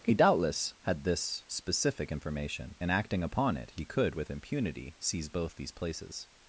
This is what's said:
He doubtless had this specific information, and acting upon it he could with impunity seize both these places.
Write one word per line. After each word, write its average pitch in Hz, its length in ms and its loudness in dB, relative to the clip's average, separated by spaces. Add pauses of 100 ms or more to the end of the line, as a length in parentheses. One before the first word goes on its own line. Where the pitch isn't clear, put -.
He 117 100 4
doubtless 101 680 4
had 80 220 0
this - 440 0
specific - 640 -2
information, 73 680 -4
and 87 120 0
acting 95 320 2
upon 101 340 0
it - 180 -10
he 80 100 -6
could 98 300 2
with 78 160 -4
impunity 73 720 -4
seize 78 300 -4
both 85 260 -4
these 71 160 -8
places. - 580 -8 (200)